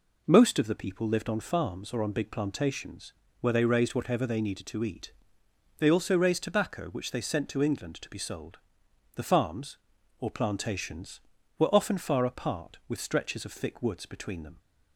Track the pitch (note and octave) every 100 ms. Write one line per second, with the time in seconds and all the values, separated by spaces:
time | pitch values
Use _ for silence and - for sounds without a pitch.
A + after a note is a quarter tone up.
0 | _ _ - F3+ A#3+ - A2 G#2+ G#2+ -
1 | A2 A2 A2+ A2 - F3 C3+ F#2 G#2 A#2+
2 | G#2+ G2+ G#2+ - G2+ - C#3+ - E2 E2+
3 | - _ _ _ A#2+ A#2 A#2 A#2+ A#2+ B2+
4 | A#2 A#2+ B2+ A2+ G#2+ G2 - G#2+ A2+ E2+
5 | - - _ _ _ _ _ - D3+ F3
6 | - F3+ F3+ F3 - G#3 F#3+ - F2 A#2
7 | - B2 - D#3 - C3+ D3 C#3 F2 D#2+
8 | - G2+ - E2+ D#2 - _ _ _ _
9 | _ - - F3 F2+ F2 C#3 - _ _
10 | _ _ A2+ - A2 G2+ A#2 F#2+ - D#2+
11 | G2+ - _ _ _ _ D#3 G#3 - G3
12 | - C#3 B2+ - D#3 F#2 - - - A#2
13 | - D3+ - - - - - - A#2 F2
14 | - - - F2 D2+ E2 _ _ _